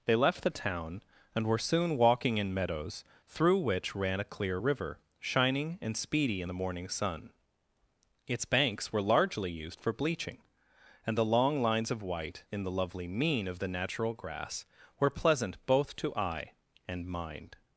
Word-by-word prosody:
They 115 - +6
left 140 +10 +4
the 180 - +4
town, 90 - -5 0.3
and 110 0 +1
were 110 0 +3
soon 165 +3 +2
walking 120 0 +5
in 100 -2 0
meadows 90 -5 -3 0.2
through 175 +4 +4
which 95 - -1
ran 95 -1 0
a 100 - -2
clear 95 -3 -3
river, 135 +8 -1 0.2
shining 140 +6 +2
and 110 -1 -3
speedy 120 -6 +1
in 90 - -6
the 90 0 -6
morning 90 -1 -4
sun. - - -3 0.9
Its 120 -1 -2
banks 125 -4 +3
were 105 -1 +1
largely 110 - +3
used 80 0 -9
for 115 - 0
bleaching, 155 +7 -3 0.7
and 110 0 -1
the 115 - +4
long 125 +5 +4
lines 115 0 +2
of 115 -4 -3
white 85 -4 -6
in 100 -1 -4
the 90 - -4
lovely 90 -1 -3
mean 120 - +1
of 90 -1 -7
the 100 - -2
natural 95 +6 -2
grass - - -7 0.3
were 140 0 +5
pleasant 140 - +2
both 135 +2 +3
to - - -3
eye - - -3 0.4
and 90 -1 -6
mind. 85 -4 -8
110 Hz, 170 wpm, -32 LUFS, 90-130 Hz, 0.9 s, They